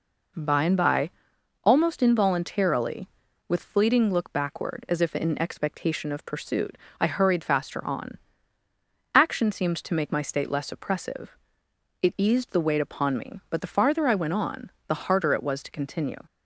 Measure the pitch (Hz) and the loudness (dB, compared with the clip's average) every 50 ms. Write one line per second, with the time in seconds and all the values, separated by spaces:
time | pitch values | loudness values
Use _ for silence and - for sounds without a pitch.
0 | _ _ _ _ _ _ _ 160 151 147 147 143 151 170 190 180 170 143 131 135 | _ _ _ _ _ _ _ -6 0 2 2 2 4 2 2 4 4 2 2 2
1 | 143 175 _ _ _ _ _ _ _ _ _ _ _ - 247 294 330 339 - - | -2 -4 _ _ _ _ _ _ _ _ _ _ _ 6 6 6 4 2 2 2
2 | 262 240 240 220 202 190 180 175 175 - - - 196 180 147 123 117 - - - | 2 4 4 4 4 2 2 0 -2 -2 -2 0 2 2 2 0 0 -2 -6 -8
3 | - _ _ _ _ _ _ _ _ _ 175 - - _ _ 202 214 226 247 247 | -12 _ _ _ _ _ _ _ _ _ -4 -4 -4 _ _ 2 4 4 4 4
4 | 226 208 185 175 - - _ 156 143 143 _ - - - - - - - 175 160 | 4 4 2 0 -2 -2 _ -4 -4 -4 _ -6 -8 -8 -8 -8 -4 -4 0 0
5 | 170 160 - - - 165 156 - 165 - - - - 151 _ - - 165 156 - | 0 0 0 -2 0 0 0 0 -2 -4 -2 -4 -4 -4 _ -4 -4 -4 -4 -2
6 | - 151 147 147 _ - - 165 - - - - - - - _ - - - _ | -6 -6 -6 -6 _ -10 -10 -10 -6 -4 -4 -2 -2 -4 -8 _ -20 -20 -4 _
7 | - 165 139 - 196 190 180 170 - - 147 135 - - - - - - 139 - | -2 -2 2 2 2 2 2 0 0 0 -2 -2 -2 -6 -10 -8 -4 -4 -6 -6
8 | - - - - _ _ _ _ _ _ _ _ _ _ _ _ _ _ _ _ | -6 -12 -16 -16 _ _ _ _ _ _ _ _ _ _ _ _ _ _ _ _
9 | _ _ - 254 311 - - - 233 214 - - 185 175 170 - - - 170 160 | _ _ 4 4 4 4 0 0 0 0 0 0 -2 -2 -2 -4 -4 -4 -2 -2
10 | 151 - - 147 147 - - 147 139 - - 143 147 - - - - - 190 180 | -2 -2 -2 -4 -4 -2 -2 -2 -2 0 -2 -4 -4 -6 -12 -10 -4 -4 -4 -4
11 | - - - - - - - _ _ _ _ _ _ _ _ _ _ _ _ _ | -4 -8 -10 -10 -12 -14 -18 _ _ _ _ _ _ _ _ _ _ _ _ _
12 | - 180 - - 196 208 233 254 247 _ - 175 156 156 151 151 147 _ - - | 0 0 2 2 2 2 2 2 0 _ -2 0 0 2 0 0 -2 _ -2 -2
13 | 143 139 135 117 - - - 185 _ _ - 160 - - - 202 220 277 302 320 | 0 0 0 -2 -4 -8 -14 -16 _ _ -6 -6 -6 -2 0 2 2 2 2 2
14 | 311 262 214 185 165 151 170 214 - - - - - - _ _ _ - 160 - | 2 0 0 0 0 -2 -2 -2 -2 -2 -4 -8 -12 -18 _ _ _ -6 -6 -6
15 | - - 185 190 170 151 135 - 120 143 135 139 - - - 156 143 - - 165 | 0 0 0 2 4 2 0 0 0 -4 -4 -4 -8 -12 -6 -6 -6 -6 -4 -4
16 | 151 131 98 - - - _ _ _ | -4 -4 -6 -10 -16 -20 _ _ _